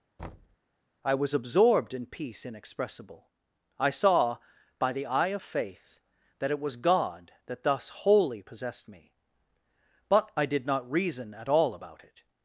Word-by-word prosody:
I 135 - +2
was 140 +1 0
absorbed 165 - +4
in 125 -2 -7
peace 130 -5 -5
inexpressible; 110 -4 -5 0.5
I 140 +1 +3
saw 140 - +4 0.4
by 130 0 0
the 135 +1 -6
eye 180 - +1
of 200 -1 -5
faith 95 - -7 0.4
that 135 +1 -2
it 145 -1 -2
was 145 -4 -2
God 120 - 0
that 125 - -10
thus 140 -4 +1
wholly 195 - +3
possessed 120 +4 -4
me; - - -23 1.0
but 215 +1 +4
I 150 - +2
did 145 -2 -2
not 135 -3 -2
reason 150 - -1
at 115 +5 -14
all 155 0 +4
about - - -16
it. - - -27
140 Hz, 150 wpm, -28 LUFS, 120-165 Hz, 1.0 s, absorbed